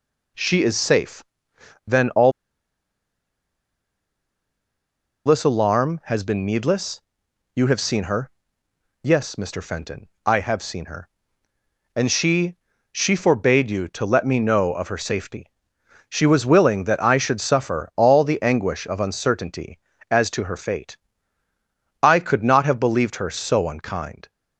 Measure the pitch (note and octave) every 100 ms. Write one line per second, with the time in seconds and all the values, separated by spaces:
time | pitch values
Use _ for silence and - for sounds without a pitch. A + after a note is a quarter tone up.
0 | _ _ _ - - F3+ A#2 G#2+ - C3
1 | C#2 - _ _ _ _ - _ - B2+
2 | B2 - B2 - _ _ _ _ _ _
3 | _ _ _ _ _ _ _ _ _ _
4 | _ _ _ _ _ _ _ _ _ _
5 | _ _ C#3+ D3+ D#3 A2 G#2 A2 C#3 E3
6 | - A2 G2+ G2+ G2 A2 B2+ G3 - -
7 | _ _ _ _ _ - B2+ B2 - A2+
8 | F#2 G#2 C3 _ _ _ _ _ _ _
9 | C3+ D#3 - - G2+ - - E2 D#2+ C#2+
10 | - _ - A2 F#2+ G#2+ - F2+ D#2+ D#2
11 | - _ _ _ _ _ _ _ _ B2
12 | B2 - E3 E3+ F3 F3 _ _ _ -
13 | - G3 F3 B2+ B2+ C3 B2 G2+ F2 -
14 | G#2 C3 B2+ C3 A2 A2 F2+ F2 F2+ G2
15 | - G#2 - - E2 _ _ _ _ _
16 | _ - D3+ D3+ A#2+ F3 D3 G2 F#2 G#2+
17 | A2+ C3 - A#2+ - C#3 - E2 - -
18 | A#2+ C#3 D3 D#3 A#2 B2 F#2+ E2 - F#2+
19 | G2 F#2+ C3 A2+ F2 - - - _ _
20 | _ A2+ A2+ - F#2 F2 - F2+ - -
21 | _ _ _ _ _ _ _ _ _ _
22 | D3 E3+ F3 B2 A2+ C3 C#3 B2 A#2+ A#2
23 | A#2 - F#2+ - - A#2 E2+ D#2 - F#2
24 | D#2+ - - _ _